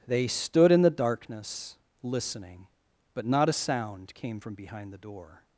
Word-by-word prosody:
They 125 0 0
stood 165 +9 +4
in 175 0 +7
the 175 - +7
darkness 120 -6 -6 0.3
listening. 100 -7 -7 0.5
But - - -8
not 140 +5 +2
a - - +1
sound 110 -10 -5
came 115 -5 -10
from 105 +1 -13
behind 100 0 -15
the 100 - -18
door. 95 -5 -18
115 Hz, 160 wpm, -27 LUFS, 100-130 Hz, 0.5 s, in